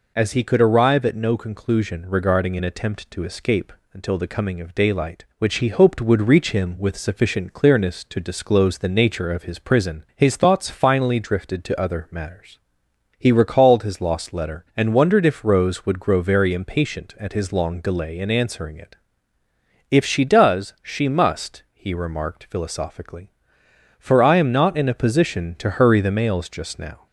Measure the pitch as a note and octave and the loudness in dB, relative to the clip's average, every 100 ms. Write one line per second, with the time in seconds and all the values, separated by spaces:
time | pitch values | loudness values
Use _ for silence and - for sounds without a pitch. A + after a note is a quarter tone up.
0 | _ A2+ A2 B2+ A#2 A#2+ A#2 A#2 B2+ C#3 | _ -2 0 -2 0 4 4 6 4 2
1 | B2 A2 A2+ A#2 A2+ G#2 - A2+ G#2 E2+ | 0 -2 -2 -2 -4 -10 -2 0 0 -8
2 | F#2 F#2+ F#2+ F#2 F#2 F#2 F2+ - G#2+ G#2 | -4 0 2 2 0 -4 -6 -4 -6 -6
3 | - - E2 - - G#2 - - _ G2+ | -12 -10 -8 -6 -2 -2 -2 -20 _ -12
4 | G2+ F#2 F2+ - G2+ F2 F2 F#2 G#2 F#2 | -6 -4 -4 -4 -6 -6 -8 -2 0 0
5 | D#2+ E2+ - _ G#2+ - A#2+ - F#3 - | -6 -10 -20 _ -4 -2 -4 4 4 4
6 | A2+ A2+ G#2 D#3+ - G#2+ F2+ F2 G2 - | 2 2 6 4 2 -4 -4 -4 -4 -4
7 | - - G#2+ G#2 F2+ - C#3+ C3 F#2 - | -8 -2 -2 -2 -8 2 2 4 0 -6
8 | - - E2+ - - G2+ F#2+ - F#2+ G2 | -10 -8 -8 -10 0 4 4 0 -2 2
9 | A#2 - E2+ E2+ - E2+ - B2+ F2+ D#2 | 0 0 -6 -6 -8 -14 0 0 0 -8
10 | - _ C#3 - F3+ F#3+ - - C3 C3+ | -16 _ 0 4 2 2 -4 0 0 2
11 | B2 A#2+ G#2+ G2 - F#2 - - F2+ E2+ | 0 -2 -2 -6 -4 -10 -4 -4 -2 -4
12 | - E2 D#2+ F2+ - - _ _ _ _ | -8 -12 -12 -14 -20 -20 _ _ _ _
13 | _ _ B2+ A#2 G#2+ - C3 A#2 G#2+ F2+ | _ _ 2 4 2 6 6 6 2 -6
14 | F2 F#2 - F2 D#2+ F2+ _ - A2 A2+ | -4 -4 -6 -8 -8 -10 _ -2 2 2
15 | E3 G#3 E3 - A2 G2 F#2 F2+ - F#2 | 4 4 2 0 2 2 2 -2 -4 -4
16 | - F#2 F2 G2 F#2+ F2 G2 - D3 - | 0 0 2 2 2 -2 -4 -2 -2 -6
17 | - - G#2 G#2 F#2+ F#2+ E2+ F2 G2 F2+ | -14 -12 -6 -6 -4 -2 -2 -4 -4 -4
18 | D#2+ E2 G2 A#2 A#2+ - D#2 D#2+ - - | -6 -8 -2 -2 -2 -6 -12 -12 -20 -20
19 | _ _ _ _ _ _ _ _ _ C#3 | _ _ _ _ _ _ _ _ _ 2
20 | - - C3+ A3 D3+ F#2 G2+ _ - - | 2 -2 4 6 4 2 -6 _ -14 -4
21 | C#3+ C#3+ C3 D2+ - - _ _ G2+ F2 | -2 2 0 0 -12 -16 _ _ -8 -6
22 | E2+ D#2 D#2 - - G2 E2 - D#2 - | -6 -6 -8 -8 -10 -8 -8 -8 -10 -10
23 | E2+ E2+ F2+ _ _ _ _ _ _ _ | -16 -16 -18 _ _ _ _ _ _ _
24 | - C3 B2+ F3+ C#3+ B2 F3 D#3+ C3+ A#2+ | 2 4 6 4 2 2 0 0 -2 0
25 | A#2+ C3 F3 G2 E2+ E2+ G#2 - B2 G#2+ | 0 2 0 -2 -8 -6 -6 2 4 6
26 | G2 G#2 A2+ F#2 - - D#2 - D#2 - | 2 0 -2 -2 -6 -12 -12 -12 -14 -14
27 | _ | _